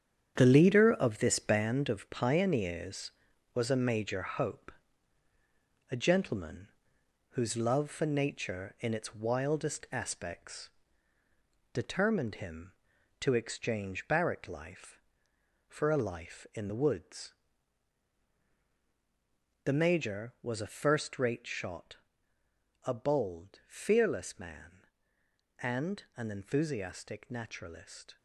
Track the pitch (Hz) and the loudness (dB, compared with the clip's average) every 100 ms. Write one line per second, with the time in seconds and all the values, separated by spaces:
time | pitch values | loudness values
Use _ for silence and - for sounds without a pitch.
0 | _ _ _ - 127 135 185 202 220 233 | _ _ _ 6 10 12 10 8 6 4
1 | 127 110 120 - - 107 110 131 143 101 | 0 2 0 0 2 2 4 0 0 -4
2 | - - 123 156 196 139 90 82 90 - | -6 -2 2 2 4 2 0 -4 -8 -10
3 | - _ _ _ _ 123 117 131 123 110 | -14 _ _ _ _ -4 2 2 2 0
4 | 104 101 95 - 117 - - - _ _ | -2 -4 -4 -2 -2 -4 -18 -20 _ _
5 | _ _ _ _ _ _ _ _ _ 123 | _ _ _ _ _ _ _ _ _ 0
6 | 165 185 190 107 80 82 98 _ _ _ | 4 4 2 -4 -4 -12 -18 _ _ _
7 | _ _ _ - 113 113 113 139 147 - | _ _ _ -2 -2 0 2 2 0 -2
8 | 156 143 143 - - 90 98 - 117 110 | 0 2 0 -2 -8 -8 -10 -6 -4 -4
9 | - 107 110 123 139 151 151 - - 127 | -6 -6 -2 0 0 -2 -2 -8 -6 -6
10 | - - 90 85 - - - _ _ _ | -6 -8 -10 -10 -14 -16 -16 _ _ _
11 | _ _ _ _ _ _ _ - - - | _ _ _ _ _ _ _ -6 -4 0
12 | 208 214 117 - 92 80 85 _ _ _ | 0 2 -2 -6 -10 -12 -16 _ _ _
13 | _ _ - 120 - - - 107 98 92 | _ _ 2 2 0 -6 -4 -4 -4 -8
14 | - 156 165 98 - 76 80 95 - - | -2 0 0 -4 -8 -12 -12 -18 -20 -20
15 | _ _ _ _ _ _ _ - 151 151 | _ _ _ _ _ _ _ -2 0 2
16 | 104 85 78 - - - 98 107 147 95 | 0 -4 -12 -18 -12 -8 -4 0 2 0
17 | - - - _ _ _ _ _ _ _ | -6 -16 -16 _ _ _ _ _ _ _
18 | _ _ _ _ _ _ _ _ _ _ | _ _ _ _ _ _ _ _ _ _
19 | _ _ _ _ _ _ - 139 165 175 | _ _ _ _ _ _ 0 2 2 2
20 | 117 98 117 _ 123 110 104 - 147 147 | -2 -8 -10 _ -6 -6 -6 0 2 2
21 | - - 123 117 - - 104 85 _ - | 0 -2 0 -2 -8 -8 -8 -10 _ -20
22 | _ _ _ _ _ _ _ _ - 120 | _ _ _ _ _ _ _ _ -6 -2
23 | 139 147 101 85 95 - _ - - 220 | 0 0 0 -6 -16 -20 _ -8 2 4
24 | 214 107 - - 87 76 80 92 _ _ | 4 0 -6 -12 -14 -14 -18 -20 _ _
25 | _ _ _ _ _ _ 127 123 160 202 | _ _ _ _ _ _ -4 -4 -4 -6
26 | - - 110 101 - 139 160 123 90 - | -12 -10 -8 -8 -2 -2 -2 -4 -6 -12
27 | - 104 - 120 113 - 87 82 90 - | -12 -14 -10 -10 -10 -12 -14 -16 -18 -20
28 | - - | -20 -20